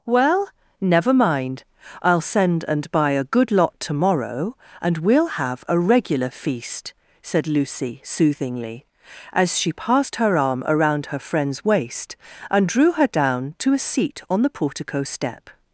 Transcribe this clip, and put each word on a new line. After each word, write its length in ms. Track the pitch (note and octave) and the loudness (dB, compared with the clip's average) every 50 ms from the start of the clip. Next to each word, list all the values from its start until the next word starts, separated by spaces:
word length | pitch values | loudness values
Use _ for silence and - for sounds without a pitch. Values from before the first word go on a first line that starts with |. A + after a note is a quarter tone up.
| _ | _
"Well, 440 | A#3 A#3+ B3 C4 D4 F4 G4 G4+ - _ _ _ _ _ _ | 0 2 2 4 4 2 0 -2 -6 _ _ _ _ _ _
never 320 | G3 F#3 E3+ E3+ E3+ A#3+ C4+ | 0 2 2 4 4 4 4
mind, 500 | C4 A#3+ F3 D3+ C3+ C3 C3 C3 C3 - _ _ _ - - - - | 4 4 4 2 0 -2 -4 -8 -10 -12 _ _ _ -20 -20 -18 0
I'll 240 | - F3+ F3 E3 D#3+ | 2 2 2 2 0
send 400 | - - A3 F#3+ F3+ E3+ D#3+ - | 0 0 2 2 2 2 0 0
and 220 | - D#3 D3 C#3+ - | -2 -2 -4 -4 -2
buy 220 | - D#3+ D3+ C#3+ | 0 0 2 2
a 120 | C#3 C#3 C3+ | 0 -2 -2
good 280 | - - A#3+ B3+ - | 0 2 2 2 4
lot 280 | G#3 F#3+ E3+ - _ _ | 4 2 2 2 _ _
tomorrow, 800 | - - D3 C#3+ F3 G3 F#3 C#3+ A2+ G#2+ A#2 B2+ D#3+ A3 C4 _ _ - - - | -8 -6 -2 0 2 2 0 0 -2 -4 -6 -6 -6 -6 -8 _ _ -20 -16 -6
and 160 | - F3 E3+ | -2 -2 -2
we'll 400 | D#3+ D#3+ G3 B3 D4 E4+ E4 - | 0 2 2 4 4 2 0 -2
have 260 | D#3+ C#3+ B2+ B2+ - - | -4 -4 -4 -4 -8 -4
a 100 | - E3+ | -2 0
regular 540 | F3 F3 F#3 A#3+ B3+ F3+ - D#3 C3 B2+ B2+ | 0 4 4 2 2 2 0 -2 -2 -2 -4
feast," 640 | - - - D3+ C3 A#2 - - - - - - - _ _ _ _ _ | -6 -6 -6 -6 -6 -6 -8 -8 -8 -8 -8 -12 -18 _ _ _ _ _
said 240 | - - - E3 C#3+ | -8 -2 -2 -2 0
Lucy, 560 | D#3 D3+ C#3+ C#3 - - - C#3+ B2 A2 - - | 0 0 0 0 -2 -4 -4 -6 -6 -6 -10 -8
soothingly, 840 | - - - E3+ D3+ D3 - D3 B2+ B2 B2 A#2 A2+ A2+ B2+ _ _ _ _ _ - - - - - | -6 0 2 2 2 2 0 -6 -6 -6 -8 -8 -10 -12 -14 _ _ _ _ _ -20 -20 -20 -20 -4
as 280 | - F#3+ F#3 F3 - - | 0 0 2 2 0 -2
she 120 | - F3+ | -2 -2
passed 440 | - - - - B3 C#4 C4+ - - | -4 -4 -2 2 2 2 2 0 -2
her 240 | - A#3+ G#3+ F#3 D#3 | 0 0 2 2 2
arm 240 | C#3 C3+ B2+ B2+ - | 2 0 -2 -2 -2
around 420 | - D#3 D3+ D#3+ D3+ D3+ D3 C#3+ | -2 0 2 2 2 0 -2 -4
her 120 | - - C#3 | -6 -8 -10
friend's 440 | - - - D#3 C#3+ C#3 C3+ - _ | -6 -4 -2 -2 -2 -2 -4 -4 _
waist 520 | G#3 G#3+ F3+ A#2+ A#2+ - - - - - _ - - - - - - | 0 0 0 0 -4 -8 -10 -10 -10 -14 _ -20 -20 -20 -20 -6 0
and 180 | - G3+ G3+ | 2 2 2
drew 260 | E3+ - A#3+ D4 F4 E4 | 2 2 4 4 4 4
her 140 | D#4 D4+ | 2 0
down 460 | - - D#3+ C#3+ C3+ B2+ B2 C3 C#3+ - _ | 0 2 0 0 2 0 -2 -6 -8 -8 _
to 140 | - C4+ C#4 | 0 0 0
a 60 | C4+ | 2
seat 440 | - - - C#4 G3+ D3 _ - - | 0 0 0 0 0 -2 _ -12 -4
on 140 | _ F3+ G3+ | _ 0 0
the 80 | B3 C#4+ | 0 0
portico 540 | _ - D#3+ C#3 - - D3+ - - C#3 | _ -2 -4 -4 -2 -6 -10 -6 -4 -4
step. 480 | C#3 - - - D#3 B2 A2 - _ - - _ _ _ | -4 -4 -4 -4 -6 -6 -6 -10 _ -20 -20 _ _ _